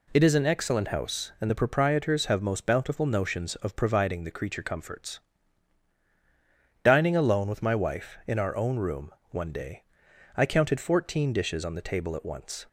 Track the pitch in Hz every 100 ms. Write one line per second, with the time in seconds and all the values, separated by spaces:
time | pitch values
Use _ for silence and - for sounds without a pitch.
0 | _ 151 156 147 139 170 - 117 98 80
1 | 58 - - _ 110 110 120 - 139 147
2 | 156 151 - 101 101 95 - 123 127 -
3 | 151 104 95 87 85 - 101 - 113 107
4 | 98 87 82 - 104 - - 85 - -
5 | - - _ _ _ _ _ _ _ _
6 | _ _ _ _ _ _ _ _ 120 135
7 | 170 175 139 101 101 104 113 113 85 80
8 | - - - 110 98 - 117 127 92 69
9 | 73 - _ 87 82 71 67 - _ _
10 | _ - - - 135 160 151 139 - 175
11 | - 156 143 104 - 82 82 82 - 95
12 | 85 80 85 69 - - -